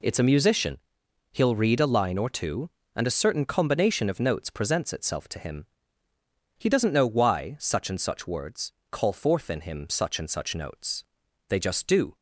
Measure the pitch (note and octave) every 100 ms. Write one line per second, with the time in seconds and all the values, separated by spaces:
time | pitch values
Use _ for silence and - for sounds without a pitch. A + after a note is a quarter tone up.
0 | F#2+ - B2+ C#3+ F3 A3+ D#2 C2+ _ _
1 | _ _ _ - B2+ A2 A2+ A#2+ D3 A#2
2 | F#2 F#2 A#2 - D#2+ E2+ D#3+ _ _ -
3 | A#2+ - - D3+ C#3 - D#3 C#3+ G#3 -
4 | G2+ F#2 B2+ A2 - - G#2 E3 - -
5 | - D2+ - - D#2+ D2+ D2+ _ _ _
6 | _ _ _ _ _ _ A3+ C4+ A#3 C#3+
7 | B2 A2 A#2+ E2 D2+ D3 - G#2 - F#2+
8 | - - - E2 C#2+ - - _ _ -
9 | G#2+ - D3 E3 - D#2+ E2+ D2+ D2 -
10 | - - D#2+ D#2 - E2+ D2 - - -
11 | _ _ _ _ _ G2 F#2 - - F#3+
12 | A#2+ -